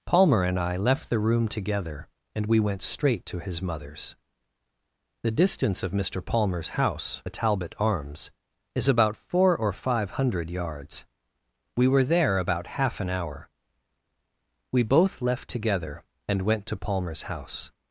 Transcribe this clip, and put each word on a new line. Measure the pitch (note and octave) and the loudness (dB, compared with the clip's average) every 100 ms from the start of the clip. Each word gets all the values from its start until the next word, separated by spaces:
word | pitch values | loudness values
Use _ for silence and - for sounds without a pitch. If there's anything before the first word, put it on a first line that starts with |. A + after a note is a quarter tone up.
Palmer | - E3+ F#3 A2 | 2 4 6 6
and | F2+ F#2 | 4 2
I | F2+ | 0
left | F2+ A2 C3+ - | 0 2 0 0
the | A2+ | 0
room | G#2+ A#2 A2+ | 2 2 2
together, | - G2 G2+ E2 D2+ - _ _ | -2 -2 -2 -2 -8 -12 _ _
and | A2 | -4
we | G#2 A2+ | 4 4
went | G#2 G2 | 4 -2
straight | - - C#3+ G#2+ - | -4 0 0 0 -4
to | F2+ | -6
his | F#2+ F2 | -4 -4
mother's. | F#2 D#2 C#2+ D2+ - - _ _ _ _ _ _ _ _ _ _ | -2 -4 -8 -10 -10 -12 _ _ _ _ _ _ _ _ _ _
The | A#2 | -2
distance | A2+ F#3+ - A#2+ F#2 | 2 2 2 0 0
of | F#2 | -2
Mister | G2 F#2+ F#2+ | -2 -2 -4
Palmer's | - A#2 G#2 F2 E2 | -2 0 0 -2 -4
house | - B2+ D2+ - - | -2 -2 -2 -6 -6
the | - | -8
Talbot | - A2+ G#2 E2+ - | -4 -2 -2 -4 -2
Arms | G#2+ F#2 C#2+ D#2 - _ _ _ _ | 0 0 -4 -8 -10 _ _ _ _
is | C3+ A#2+ | 0 2
about | A#2 G#2+ G#2 | 4 2 0
four | _ F3 F#3+ E3+ | _ 2 4 4
or | G#2+ | 0
five | F#2+ C3 A#2+ G2+ | -2 -2 -2 -2
hundred | - C3 F#2 E2 | 0 0 0 -2
yards. | F2 E2+ D2 D2+ - - _ _ _ _ _ _ | -4 -4 -6 -10 -12 -14 _ _ _ _ _ _
We | - B2+ | 2 4
were | C3+ | 4
there | C3 E3+ C3+ F#2+ | 4 2 2 2
about | F#2 F2 F2+ - | 0 -2 -4 -2
half | C3+ - | -2 0
an | F#2 | -2
hour. | F#2 E2 C#2 - _ _ _ _ _ _ _ _ _ _ _ _ | -2 -4 -8 -14 _ _ _ _ _ _ _ _ _ _ _ _
We | B2+ | 0
both | A2 C#3 F#3+ - | 4 4 2 0
left | B2 B2+ - | -4 -4 -4
together | A#2 G#2+ F#2+ D#2 D2 _ _ - | -4 0 -2 -4 -10 _ _ -2
and | G2 | 0
went | F#2+ A2 - | 0 0 -2
to | G#2+ | -6
Palmer's | - F#2+ F2+ E2 | -2 -2 -2 -6
house. | - E2 D2 - - _ _ | -6 -8 -6 -8 -10 _ _